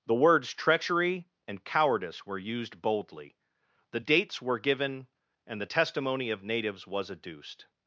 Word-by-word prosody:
The 115 - +2
words 155 +5 +5
treachery 175 +2 +2 0.2
and 100 -3 -10
cowardice - - +1
were 100 -1 -7
used 110 -1 -7
boldly. 80 -9 -4 0.6
The 115 - -3
dates 155 - +3
were 125 -2 -2
given, 135 -1 -1 0.4
and 110 -3 -9
the 100 - -4
testimony 135 -5 0
of 105 -3 -4
natives 110 -3 -3
was 100 -2 -5
adduced. 75 -2 -14
120 Hz, 145 wpm, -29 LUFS, 100-150 Hz, 0.6 s, words